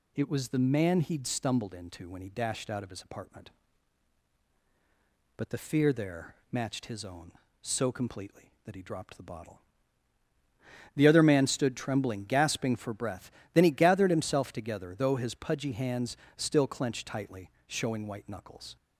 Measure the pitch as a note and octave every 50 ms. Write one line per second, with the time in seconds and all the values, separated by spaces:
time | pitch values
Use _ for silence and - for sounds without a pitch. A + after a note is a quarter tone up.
0 | _ _ _ - C#3+ - D#3 C#3 B2+ - - B2+ B2+ B2+ C#3 D3 D#3+ F3 F3+ F3+
1 | D3+ - E3+ C#3+ B2 - - - - C3+ B2+ B2 G#2+ F#2+ F2+ F2 F2+ F2 - -
2 | G2 F2 F#2+ F#2 F#2+ F#2+ F#2+ A#2+ A#2 A2+ G#2+ - - - G#2+ G2+ G2+ F#2 F#2+ -
3 | - _ - A2 F#2 - - - - - _ _ _ _ _ _ _ _ _ _
4 | _ _ _ _ _ _ _ _ _ _ _ _ _ _ _ _ _ _ _ _
5 | _ _ _ _ _ _ _ - A#2 _ - A#2+ - - - D#3 D3+ D3 C3 A#2
6 | G#2 F#2+ F2 E2 E2 - - _ _ _ - B2 A#2 G#2 - - - - A#2+ G#2
7 | - F#2+ F2+ F2 E2 F2 - _ _ _ _ _ - - - - C3+ B2+ B2 -
8 | B2+ A2+ - G#2+ G2 G2 _ - - _ _ _ _ - G2 F#2+ F2+ - A2 F#2
9 | F#2 - - - F#2+ F2 F2+ D#2+ E2 - - _ _ _ _ _ _ _ _ _
10 | _ _ _ _ _ _ _ _ _ _ _ _ _ - - - - - _ C#3+
11 | C#3 D3 D#3 E3 D#3+ D#3 C#3+ C#3 C3+ C3 - - D3 C3+ B2+ - - - C3+ C#3
12 | C3 B2+ G#2+ G2 G2+ G2 B2+ C#3 D3+ D3+ - - - C3 A#2+ - - B2+ A2 -
13 | A#2+ A2 F#2 F#2+ - - _ - - _ _ E3 F3+ E3+ C3+ - D#3+ F3 F#3+ F#3+
14 | G3+ F#3 E3+ D#3+ - - - C#3 B2 - - B2 A2 A#2+ A2 G2 F#2 F2 F2+ G2
15 | C3+ C3+ C#3 B2 B2 A#2 - _ - - D#3+ C#3 C3+ C#3+ A#2 A2+ C3 B2+ B2 B2
16 | B2 A#2 - - - - _ - - - - D3+ C#3 B2+ - - C3 A#2+ A2 -
17 | - - - A2 G2+ - F#2+ F#2+ F#2 - _ _ _ _ - - - A#2 A2+ G#2+
18 | G#2+ G#2 G2+ G#2 - - G2+ F2+ _ - - - - - - _ _ _ _